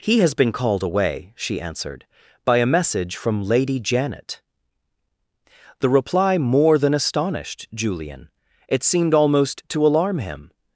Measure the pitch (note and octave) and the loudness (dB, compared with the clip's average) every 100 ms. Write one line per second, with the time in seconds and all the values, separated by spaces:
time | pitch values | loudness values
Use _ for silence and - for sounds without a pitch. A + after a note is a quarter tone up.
0 | - A#3 E3+ C3 B2 - B2 G2 F2+ F#2+ | 2 4 2 2 0 2 -2 0 0 0
1 | F#2 C#2+ F2+ - - F#2 E2 D#2 D2 C2+ | -2 -4 -12 -12 -8 -6 -6 -10 -12 -14
2 | _ _ _ _ - A#2+ A#2+ E3 F3 G2+ | _ _ _ _ 0 2 4 2 0 -4
3 | F2+ - A#2 G#2+ G2 A#2+ C3+ C3 G#2 B2 | -6 -4 -4 -2 0 0 0 -4 -2 -2
4 | C#3 - - - _ _ _ _ _ _ | -2 -8 -14 -18 _ _ _ _ _ _
5 | _ _ _ _ _ _ - _ C3 C3+ | _ _ _ _ _ _ -20 _ 2 2
6 | - F3+ F#3+ F#3+ B2+ C3 D#3+ D#3 C#3+ D3 | 2 0 2 2 2 4 4 4 4 0
7 | - - F3 A#2+ D2 - - A2+ A2 F2 | -2 -2 -2 -4 -8 -14 -14 -6 -4 -4
8 | D2+ C2+ D2 _ _ _ _ B2+ - F3 | -8 -12 -18 _ _ _ _ -2 0 0
9 | E3+ D3+ D3 C#3+ C#3 - _ D#3 D3+ D3+ | 2 4 4 2 0 -4 _ 0 2 2
10 | F#3+ F3+ F#2+ D2 - _ _ | 0 -4 -6 -8 -14 _ _